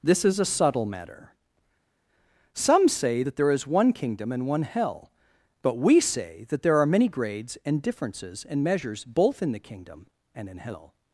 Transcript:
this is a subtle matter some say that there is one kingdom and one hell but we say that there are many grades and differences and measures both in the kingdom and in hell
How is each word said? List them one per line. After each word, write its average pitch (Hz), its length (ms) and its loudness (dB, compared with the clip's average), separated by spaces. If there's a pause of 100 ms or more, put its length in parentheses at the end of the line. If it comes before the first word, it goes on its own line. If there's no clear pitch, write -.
this 180 220 2
is 190 140 2
a 190 60 0
subtle 135 420 0
matter - 460 -12 (1200)
some 349 340 6
say 120 340 0
that 131 140 -2
there 143 160 2
is 139 160 0
one 196 260 4
kingdom 110 380 -4
and 127 160 -4
one 151 160 -2
hell 156 480 -4 (500)
but 120 160 0
we 196 220 6
say 90 520 -4
that 147 120 -4
there 156 160 4
are 147 80 4
many 202 220 4
grades 113 560 -6
and 143 180 -2
differences 98 640 -8
and 143 140 -2
measures 147 420 -2
both 175 380 2
in 160 80 -2
the 110 80 -6
kingdom 90 480 -18 (260)
and 107 160 -14
in 92 100 -16
hell 85 360 -14 (200)